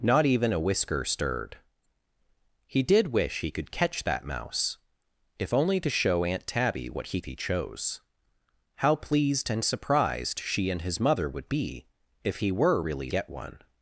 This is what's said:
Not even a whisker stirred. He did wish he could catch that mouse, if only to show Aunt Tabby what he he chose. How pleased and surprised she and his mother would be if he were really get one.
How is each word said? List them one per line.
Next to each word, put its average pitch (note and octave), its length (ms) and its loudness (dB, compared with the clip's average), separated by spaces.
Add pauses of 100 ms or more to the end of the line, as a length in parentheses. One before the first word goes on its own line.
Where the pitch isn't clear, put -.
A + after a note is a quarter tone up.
Not B2 240 4
even A#2 260 4
a F2 80 2
whisker D#2+ 460 0
stirred. B1 520 -4 (1080)
He - 160 2
did F#3+ 280 4
wish G2 320 0
he D#2 100 -2
could - 180 -6
catch - 340 -2
that D2 220 -2
mouse, - 520 -4 (600)
if - 160 -2
only F3 260 2
to E3+ 100 -2
show F2 360 2
Aunt F2+ 220 -2
Tabby B2 420 -2
what - 180 -6
he - 180 -2
he C2 100 -8
chose. - 640 -4 (760)
How D3+ 180 4
pleased D3 560 0
and A2 120 0
surprised F2 760 0
she - 320 -2
and F2 100 -2
his F2 180 -4
mother C#3 300 2
would C3+ 180 -8
be C3 380 -4 (380)
if - 160 -2
he G2+ 120 0
were A#2 300 2
really C#2 320 -4
get F2 220 -4
one. - 300 -12 (220)